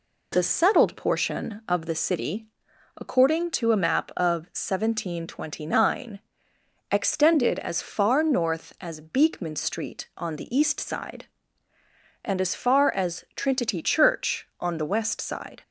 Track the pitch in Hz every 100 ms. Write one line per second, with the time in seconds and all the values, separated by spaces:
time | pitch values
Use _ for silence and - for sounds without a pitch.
0 | _ _ _ - - - 359 370 190 -
1 | - 160 - 147 147 208 - 175 165 160
2 | - 180 120 214 - _ _ _ _ -
3 | - - 269 320 349 - 226 214 170 160
4 | - - 175 170 160 - - 190 226 220
5 | 185 170 165 - 160 - 156 226 190 -
6 | - 196 _ _ _ _ _ _ _ 208
7 | - - 302 330 202 175 - 170 - -
8 | 208 269 320 226 165 160 - - 175 156
9 | 160 262 320 - 160 151 - - 147 -
10 | - - 170 156 - 254 302 - - -
11 | - - - _ _ _ _ _ _ _
12 | _ _ - 185 185 - 247 269 285 -
13 | 180 170 - - 269 262 226 180 - -
14 | 285 - - - - _ 175 165 151 214
15 | 220 - - - - - _